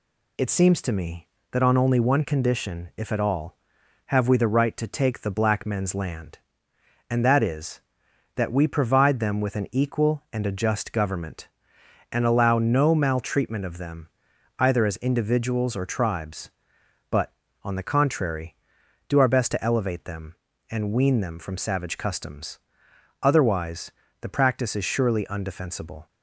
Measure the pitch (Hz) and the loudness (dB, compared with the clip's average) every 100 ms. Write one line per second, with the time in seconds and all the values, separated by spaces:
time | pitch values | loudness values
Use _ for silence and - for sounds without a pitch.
0 | _ _ _ - 127 - 180 175 - 101 | _ _ _ -4 -4 4 4 4 0 -2
1 | 85 85 _ _ _ 127 127 127 131 127 | -2 -8 _ _ _ 2 4 4 4 4
2 | 117 139 147 143 120 120 101 85 87 - | 4 2 2 0 2 0 -4 -8 -10 -10
3 | 110 104 104 87 82 _ _ _ _ _ | -4 0 0 -2 -6 _ _ _ _ _
4 | - 135 120 127 113 113 117 - 110 - | 0 2 4 4 4 2 2 -2 -10 0
5 | 135 120 104 98 110 107 107 101 95 98 | -2 0 -4 0 2 2 -2 -4 -4 -4
6 | 95 82 78 - _ _ _ _ _ _ | -6 -8 -14 -20 _ _ _ _ _ _
7 | _ 120 120 139 104 78 80 - _ _ | _ 0 4 4 2 -2 -10 -16 _ _
8 | _ _ _ - 95 127 147 - 120 131 | _ _ _ -4 0 2 2 2 2 4
9 | 143 127 107 104 104 107 98 131 139 - | 4 2 0 0 -2 -4 -2 -2 -2 0
10 | 151 151 _ 110 104 98 110 107 - 113 | 0 0 _ -4 -4 0 -2 -2 -2 -2
11 | 101 90 80 - - _ _ _ - - | 0 -2 -6 -12 -20 _ _ _ -20 -20
12 | _ 120 120 120 117 117 113 123 151 160 | _ 0 2 4 4 4 4 4 4 2
13 | 139 131 - 143 131 110 95 85 87 82 | 2 0 0 -2 -2 -4 -6 -6 -8 -10
14 | 80 _ _ _ _ - 131 123 107 98 | -14 _ _ _ _ 0 2 4 2 0
15 | 127 123 104 120 120 123 123 104 90 - | -2 0 2 0 0 -2 -2 -4 -8 -2
16 | 117 87 78 - - _ _ _ _ _ | -2 -2 -8 -14 -18 _ _ _ _ _
17 | _ 107 90 _ _ _ 101 95 - 143 | _ 0 0 _ _ _ -6 -6 -2 0
18 | 147 - 90 78 80 _ _ _ _ _ | 0 -2 -4 -4 -8 _ _ _ _ _
19 | _ 143 127 131 123 - 113 117 95 87 | _ 2 4 4 0 -2 0 0 -2 -6
20 | - 82 80 - _ _ _ 113 104 113 | -10 -12 -12 -18 _ _ _ -4 -2 2
21 | 139 127 90 82 - 92 - 95 85 - | 2 2 -2 -6 -8 -6 -4 -4 -4 -6
22 | 104 - 80 73 - - _ _ _ _ | -6 -6 -10 -12 -14 -16 _ _ _ _
23 | _ _ 135 156 123 95 85 85 - _ | _ _ 2 4 4 2 -2 -8 -14 _
24 | _ _ 101 - 131 - 117 107 - - | _ _ -8 0 0 0 -4 -4 -4 0
25 | 123 113 - 101 92 - 90 - 80 78 | 2 0 -2 -4 -6 -8 -10 -8 -10 -12
26 | - _ | -16 _